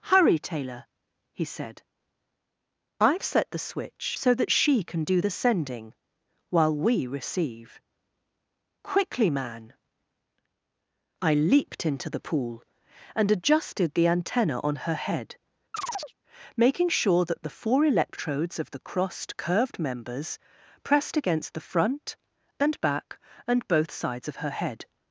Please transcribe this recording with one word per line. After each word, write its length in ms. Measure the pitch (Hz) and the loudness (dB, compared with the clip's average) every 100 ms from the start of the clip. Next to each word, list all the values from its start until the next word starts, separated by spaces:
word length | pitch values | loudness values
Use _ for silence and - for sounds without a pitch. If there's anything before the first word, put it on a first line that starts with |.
"Hurry, 340 | - 381 320 160 | 4 6 6 4
Taylor!" 480 | - 160 131 123 - _ _ _ _ | 0 -6 -6 -8 -16 _ _ _ _
he 140 | - | -6
said. 380 | 156 - 120 113 _ _ _ _ _ _ _ _ _ _ _ _ | -6 -4 -10 -12 _ _ _ _ _ _ _ _ _ _ _ _
"I've 240 | 226 349 | 2 2
set 280 | - 240 - | 0 -2 -2
the 80 | 165 | -6
switch 580 | - - 117 _ - - | -6 -8 -8 _ -8 0
so 160 | 254 | 2
that 180 | 233 254 | 2 2
she 320 | - 294 254 | 2 2 2
can 200 | 175 165 | 0 -4
do 180 | 156 185 | 2 2
the 100 | 196 | 2
sending, 640 | - 247 202 135 120 110 _ _ _ _ _ _ | 0 2 2 -2 -6 -12 _ _ _ _ _ _
while 260 | 170 156 | 2 2
we 320 | 151 180 226 127 | 2 2 2 0
receive. 760 | 135 - - 151 113 117 - _ _ _ _ _ _ _ _ _ _ | -6 -6 -2 -4 -4 -18 -20 _ _ _ _ _ _ _ _ _ _
Quickly, 480 | - 392 370 - 202 | -2 0 0 2 2
man!" 440 | 139 127 113 113 _ _ _ _ _ _ _ _ _ _ _ _ _ _ _ | 2 -4 -10 -16 _ _ _ _ _ _ _ _ _ _ _ _ _ _ _
I 120 | 175 | 2
leaped 500 | 151 160 247 - - | 4 4 4 2 -4
into 260 | 165 139 156 | -2 -2 -4
the 160 | 131 - | -8 -4
pool 380 | 147 120 117 _ _ _ - - | -2 -2 -8 _ _ _ -20 -8
and 160 | - 202 | 0 2
adjusted 640 | 202 - 311 - - 170 | 2 4 2 2 -2 0
the 140 | - 170 | 4 4
antenna 520 | 175 175 247 190 123 | 2 0 0 0 0
on 260 | 147 143 - | -2 -2 -4
her 60 | 160 | -4
head, 400 | - 160 117 - _ _ _ - 1047 831 571 _ _ - - - | -2 -4 -6 -16 _ _ _ -8 -6 -8 -12 _ _ -20 -12 2
making 320 | 240 277 349 | 2 2 -2
sure 360 | - 208 175 175 | 0 2 2 2
that 160 | - | -4
the 140 | - - | -8 -6
four 280 | 220 269 | 0 2
electrodes 760 | 311 202 - - - 139 170 - | 4 2 0 -4 -4 -2 -2 -4
of 120 | - | -8
the 80 | - | -8
crossed 580 | - 185 185 - - - | -6 -2 -2 -4 -12 -8
curved 420 | - 185 254 - | 0 0 0 -2
members 600 | 147 123 117 123 156 - _ _ - _ | -4 -4 -6 -6 -8 -12 _ _ -20 _
pressed 340 | - 285 - 311 | 0 0 2 -2
against 360 | 190 160 - | 0 0 -2
the 140 | 170 - | -10 -2
front 500 | 175 196 285 - - _ _ _ _ | 0 2 0 -8 -16 _ _ _ _
and 220 | 302 - | 0 2
back 400 | 147 143 _ - - - - | 0 -2 _ -20 -20 -12 -2
and 220 | 247 - | -2 2
both 220 | 156 156 | 2 2
sides 360 | - 143 123 - | -4 -4 -4 -8
of 100 | - | -6
her 140 | 151 | -6
head. 360 | - 165 113 - _ _ | -2 -4 -6 -14 _ _